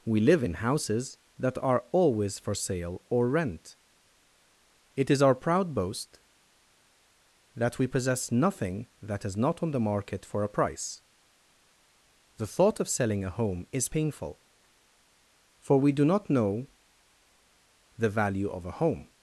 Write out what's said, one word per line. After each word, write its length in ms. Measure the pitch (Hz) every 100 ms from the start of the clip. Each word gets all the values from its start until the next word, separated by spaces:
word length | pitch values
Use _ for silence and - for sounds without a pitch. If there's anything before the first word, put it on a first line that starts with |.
We 140 | - 107
live 240 | 113 170
in 120 | 117
houses 600 | 82 117 151 - 107 131 - _ -
that 200 | 127 127
are 240 | 135 123 -
always 480 | 180 165 110 101 -
for 160 | -
sale 460 | 101 - 92 85 92 _
or 200 | 120 123
rent. 460 | 151 147 80 - - _ _ _ _ _ _ _ _ _ _ _
It 140 | - 135
is 120 | 139
our 140 | 139
proud 380 | 127 170 180 185
boast 460 | 123 90 120 - - _ _ _ _ _ _ _ _ _ _ _ _ _
that 220 | - 117 -
we 80 | 127
possess 440 | 135 127 127 -
nothing 560 | 120 180 - 92 95 120 _
that 240 | 101 101
is 100 | 101
not 260 | 95 135 170
on 100 | 165
the 80 | 139
market 460 | 107 104 - 98
for 180 | - 104
a 60 | 104
price. 520 | - 113 - - - _ _ _ _ _ _ _ _ _ _ _ _ _ -
The 100 | 110
thought 320 | - 196 -
of 100 | 185
selling 340 | - 120 104
a 60 | 95
home 380 | 101 110 90 -
is 180 | 135 -
painful 520 | 156 156 - 73 - _ _ _ _ _ _ _ _ _ _ _ _
for 200 | - 139
we 120 | 143
do 140 | 139
not 240 | 147 202 -
know, 380 | 139 101 107 135 _ _ _ _ _ _ _ _ _ _ _ _ -
the 120 | 110
value 400 | 107 101 98 101
of 160 | 90
a 60 | 90
home. 380 | - 160 85 69 _